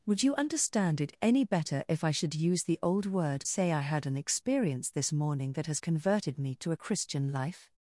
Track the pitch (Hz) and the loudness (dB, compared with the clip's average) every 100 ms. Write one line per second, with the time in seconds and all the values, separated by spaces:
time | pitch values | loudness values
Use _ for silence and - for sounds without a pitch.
0 | - 202 269 277 294 311 - 220 185 151 | 0 2 2 2 0 0 0 2 2 2
1 | 147 - 226 262 247 180 156 139 - 160 | -2 0 4 4 4 0 0 -2 0 0
2 | 160 147 156 151 165 175 - 165 175 190 | 0 0 -2 0 0 0 0 0 2 0
3 | 196 190 151 139 - - 180 151 143 151 | 0 0 0 -2 -4 0 2 2 0 -2
4 | 139 135 - - - 277 196 127 - 147 | 0 -4 -2 -2 0 2 2 0 -4 -2
5 | 131 151 147 143 135 135 156 147 - 160 | 0 0 0 0 -2 -4 -4 -4 0 0
6 | 190 208 160 135 135 131 170 160 - 214 | 2 0 -2 -4 -6 -4 -4 -4 -2 -4
7 | - 147 139 135 135 - - _ | -2 -2 -2 -2 -4 -8 -18 _